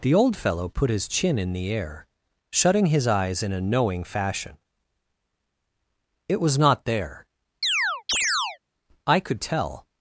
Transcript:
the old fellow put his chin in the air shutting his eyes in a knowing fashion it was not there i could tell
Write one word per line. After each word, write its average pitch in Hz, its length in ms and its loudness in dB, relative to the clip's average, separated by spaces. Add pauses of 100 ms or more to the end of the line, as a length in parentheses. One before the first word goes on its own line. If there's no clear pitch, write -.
the 131 140 2
old 233 200 4
fellow 87 320 -2
put 127 220 0
his 107 180 -2
chin 170 300 0
in 92 160 -2
the 90 180 -4
air 80 360 -8 (440)
shutting 190 360 4
his 147 200 2
eyes 95 360 0
in 101 80 -2
a 95 100 -2
knowing 98 420 0
fashion - 540 -4 (1700)
it 196 140 0
was 147 160 2
not 143 280 4
there 104 420 -4 (1800)
i 156 120 4
could 123 220 -6
tell 95 460 -6 (140)